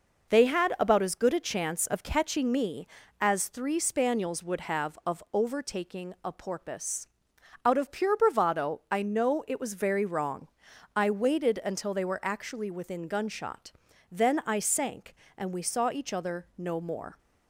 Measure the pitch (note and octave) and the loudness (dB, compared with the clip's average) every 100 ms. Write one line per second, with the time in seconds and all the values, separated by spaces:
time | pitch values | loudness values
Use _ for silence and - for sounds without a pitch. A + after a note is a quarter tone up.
0 | _ _ _ G#3+ B3+ E4 F4+ - G3+ G#3 | _ _ _ 6 8 6 0 2 4 4
1 | F#3+ - A#3+ D#4+ - G3 D#3+ E3+ - - | 4 2 2 2 -2 -2 -2 -2 -2 -2
2 | - D4 D#4+ D#4 B3+ B3+ G#3 B2+ F3 - | 0 0 0 0 0 2 0 -4 -12 -20
3 | - _ G#3 G3+ - - C4+ D#4+ - - | -20 _ 2 2 -2 -4 -4 -2 0 0
4 | B3 A#3 F3 E3+ F3 F3+ - D#3 D3+ - | 2 0 -2 -6 -4 -6 -2 -2 -2 -4
5 | - E3+ - G#3 A#3 C#4+ C#4 F#3+ F3 F#3 | -4 -4 -2 0 0 -2 -6 -8 -8 -10
6 | F3+ - F3+ E3+ - F3 - - - - | -12 -8 -10 -8 -8 -8 -8 -8 -6 -8
7 | - _ _ _ - - A#3+ C4 C#4 - | -10 _ _ _ -20 0 2 2 0 0
8 | F#4+ G#4 A4 A#3 F3 D#3+ C#3+ D#3+ _ G3 | 2 4 4 6 2 2 -2 -4 _ -2
9 | G#3 G#3+ A#3+ D4+ - C4 B3 F#3+ G3+ G3 | 0 2 2 0 -2 -6 -6 -2 0 0
10 | G#3 E3 D3 C3+ D#3 _ - - - G#3 | 0 -2 -2 -4 -12 _ -20 -20 -6 0
11 | G#3 G3+ B3 D4+ C4+ G3+ G#3 F#3+ G3+ G3 | 0 2 2 4 2 0 -2 -4 -2 -2
12 | F#3 F#3+ F#3+ G#3 - A#3 G#3 F3+ F3 F3+ | -2 -2 -4 -6 -8 -6 -6 -6 -8 -8
13 | E3 G3+ A3 - B2+ - - - _ - | -4 -4 -4 -6 -8 -10 -16 -20 _ -20
14 | _ F3 A#3 D#4 - G#3+ - - C#4 - | _ 2 4 4 0 -2 0 0 0 -6
15 | - _ - - F#3+ F3+ E3 A#3 A#3+ C#4 | -16 _ -20 -8 -6 -4 -4 0 0 -2
16 | - F#3+ F3 F3 F3 - F3 E3+ E3+ D#3 | -4 -4 -4 -6 -8 -8 -4 -4 -4 -6
17 | - - _ _ | -8 -16 _ _